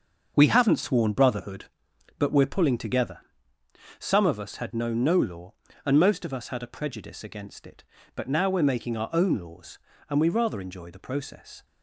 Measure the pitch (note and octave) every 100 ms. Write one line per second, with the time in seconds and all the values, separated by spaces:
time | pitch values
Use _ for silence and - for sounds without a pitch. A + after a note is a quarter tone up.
0 | _ _ _ - C#3+ B2+ A3+ D3 - B2
1 | A2 G#2 C3 G#2 G2+ F#2+ - _ _ _
2 | _ _ C#3+ D3 C3+ F#3+ D#3 A#2+ G#2+ B2
3 | A2 - _ _ _ _ _ _ - -
4 | - G3+ G3 G#2+ G2+ - A#2 A2+ A#2 A#2
5 | C3+ F3+ A2 E2+ F2+ _ _ - - C#3+
6 | F#3 G3+ D#3 C3 - B2 A#2+ - D3+ A2
7 | F2 - G2+ G#2+ G2+ - - - _ _
8 | _ - B2 D3 F#3+ F#3 C#3+ B2 B2+ A2+
9 | A2 E3 F#3+ A#2+ E2+ E2+ - - _ _
10 | _ D3 E3 G3+ A#3 A2+ F#2 F2+ F2 F2+
11 | - C#3 C#3 - - - _ _